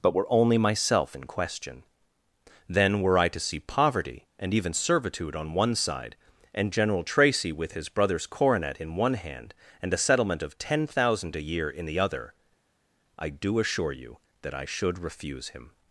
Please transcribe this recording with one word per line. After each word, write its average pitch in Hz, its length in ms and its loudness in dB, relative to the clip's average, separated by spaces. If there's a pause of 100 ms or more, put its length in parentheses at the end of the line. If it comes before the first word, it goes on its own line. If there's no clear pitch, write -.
'But 90 140 4
were 92 160 0
only 117 280 6
myself 107 600 2
in 65 100 8
question; - 600 -6 (840)
then, 98 320 4
were 92 160 6
I 87 120 6
to 82 120 -6
see - 200 -6
poverty 120 680 0 (120)
and 95 140 -2
even 107 220 0
servitude 98 640 -2
on 78 180 -6
one 113 200 2
side, 64 420 -6 (360)
and 104 200 -2
General 107 300 2
Tracy 139 480 2
with 78 220 -6
his 82 160 -8
brother's 95 380 0
coronet 98 520 0
in 80 180 -8
one 127 180 0
hand, 71 400 -12 (260)
and 90 140 -2
a - 100 -2
settlement 101 380 2
of 76 160 -10
ten 151 280 -2
thousand 110 480 0
a 78 80 -6
year 78 280 -2
in 82 160 -8
the 78 120 -4
other, 80 360 -2 (840)
I 80 140 -6
do 98 280 -2
assure 85 340 -2
you 62 260 -14 (240)
that 65 100 -8
I 69 120 -8
should 90 340 -2
refuse 73 500 -8
him.' 62 220 -16 (200)